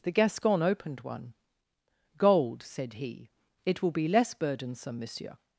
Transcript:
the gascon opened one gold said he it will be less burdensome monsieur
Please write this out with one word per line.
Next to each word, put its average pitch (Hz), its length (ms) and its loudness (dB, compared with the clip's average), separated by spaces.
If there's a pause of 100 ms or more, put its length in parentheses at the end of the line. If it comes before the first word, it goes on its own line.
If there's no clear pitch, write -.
the 175 80 -4
gascon 208 520 2
opened 160 380 -2
one 123 340 -12 (800)
gold 139 460 4
said 127 300 -10
he 117 360 -12 (380)
it 185 160 -2
will 180 80 2
be 156 160 -2
less 220 260 4
burdensome 127 680 -4
monsieur - 420 -12 (180)